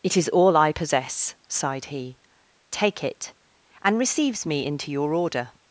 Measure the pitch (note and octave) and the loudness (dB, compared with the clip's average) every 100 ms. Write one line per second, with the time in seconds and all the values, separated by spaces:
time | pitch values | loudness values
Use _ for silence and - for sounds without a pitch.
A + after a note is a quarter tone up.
0 | F#3 F#3 D#3 F3 F#3 D#3+ D#3 D#3 D#3+ C3+ | 2 2 4 6 6 6 4 2 -2 -2
1 | C3 - - - _ - C#3+ C3+ - C#3+ | -2 -8 -8 -10 _ -6 -4 -6 -8 -10
2 | B2+ B2+ _ _ _ _ _ - G#3 - | -10 -14 _ _ _ _ _ -2 -2 0
3 | C#3 - - _ _ _ _ - G3 A3 | -6 -6 -16 _ _ _ _ -4 0 0
4 | B3 - C#4+ G#3+ E3 D3 C#3 D3 - C#3+ | 0 2 0 -2 -4 -2 -2 -4 -4 -2
5 | D3 E3 F3 B2+ A#2+ _ _ | 0 0 -2 -4 -6 _ _